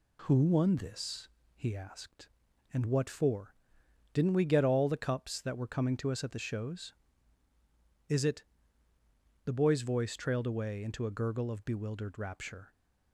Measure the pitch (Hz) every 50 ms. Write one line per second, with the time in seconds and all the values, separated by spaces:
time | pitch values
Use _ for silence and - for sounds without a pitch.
0 | _ _ _ - - - 143 127 143 170 175 156 165 196 180 127 - - - -
1 | - - - - - - _ _ _ _ _ _ - 120 101 98 95 98 - -
2 | - - _ - - _ _ _ _ _ _ _ _ _ - 127 120 110 127 135
3 | 131 - - - 156 139 113 101 101 - _ _ _ _ _ _ _ _ _ _
4 | _ _ _ 147 151 185 185 185 185 151 151 147 139 131 131 135 139 143 151 -
5 | - - 131 135 _ - - - - 131 127 120 123 - - 135 127 127 127 123
6 | - 139 131 - - 120 - - - - - 107 110 131 170 180 - - _ _
7 | _ _ _ _ _ _ _ _ _ _ _ _ _ _ _ _ _ _ _ _
8 | _ _ 147 139 135 151 143 - _ _ _ _ _ _ _ _ _ _ _ _
9 | _ _ _ _ _ _ _ _ _ - 127 127 147 151 156 131 120 123 123 123
10 | 117 113 - - - 135 127 123 117 120 113 113 107 107 104 101 104 110 - -
11 | 120 110 101 113 117 113 110 123 120 120 113 104 - - 117 101 107 107 110 104
12 | 107 101 92 - 104 95 92 _ - - - 92 98 - _ _ _ _ _ _
13 | _ _